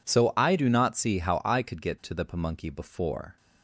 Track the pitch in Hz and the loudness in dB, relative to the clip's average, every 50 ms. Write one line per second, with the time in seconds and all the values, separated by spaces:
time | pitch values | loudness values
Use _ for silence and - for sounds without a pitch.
0 | _ - - 120 117 - - 110 127 165 190 165 143 123 120 120 127 120 - - | _ 2 2 4 4 4 4 2 2 2 2 4 4 4 4 4 4 2 0 -2
1 | - 117 101 92 82 92 87 78 - 104 117 131 123 - - 80 - 87 80 - | 0 0 0 0 0 0 -2 0 0 0 0 0 -2 -4 -10 -6 -4 -6 -6 -6
2 | - - 85 82 82 - - 87 82 82 82 - - 80 69 71 - - - - | -8 -8 -4 -4 -4 -4 -4 -4 -2 -4 -4 -4 -8 -10 -8 -10 -14 -12 -6 -4
3 | 90 78 65 - - - - _ _ _ _ _ | -2 -2 -2 -4 -8 -14 -18 _ _ _ _ _